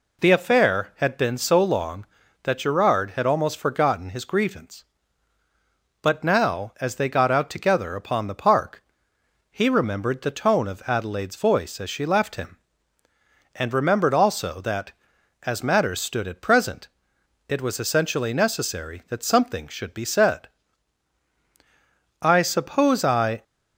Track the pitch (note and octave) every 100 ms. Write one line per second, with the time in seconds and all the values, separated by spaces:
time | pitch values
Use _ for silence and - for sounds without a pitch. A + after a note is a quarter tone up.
0 | _ _ F3 F3+ - B3 C3+ F#2+ - _
1 | C#3 - A#2+ B2 - F3 G3 A2+ E2 F2+
2 | - _ _ _ - C3 C#3+ D3+ G3+ G2+
3 | G2 A2+ B2+ D#3 D#3 D3+ C#3+ B2 D3+ G2
4 | F#2 A#2 - G3 G#3+ - - - _ _
5 | _ _ _ _ _ _ _ _ _ _
6 | D3+ D3+ E3 G#3 A3 F2 G#2 - B2+ -
7 | C#3 C3+ B2+ C3 D3+ - - F#3 E2+ F#2+
8 | - A#2+ G#2 G2 G#3 G3 - - _ _
9 | _ _ _ _ _ - A#3+ B3 A#2 G2
10 | A#2 C3 C#3+ - A3 G#3 G2+ F#2 - A#2+
11 | A2 G2+ F#2+ - G#3+ D#3 D#2+ - F#2+ -
12 | D3 G3 G#3+ - - - _ _ _ _
13 | _ _ _ _ _ - B2 C3 D3 G#3
14 | D#3+ C#3 G3+ - F2+ E2 G2+ G2+ - _
15 | _ _ _ _ - A#2+ C3 G3 B2 F2+
16 | - A#2 F#2 F2 - A#3+ - - - _
17 | _ _ _ _ - C#3 B2+ - A2+ D#3
18 | D#3+ D3 A#2+ B2+ A3+ - - F2 D#2+ F2
19 | _ A#2+ - A#3+ A#3+ E2 D2+ - G2+ -
20 | A#2 - G#3 G2 - _ _ _ _ _
21 | _ _ _ _ _ _ _ _ _ _
22 | _ _ D#3 F3 E3+ - - - C#4+ B3+
23 | C#3+ A#2+ A2+ A2+ _ _ _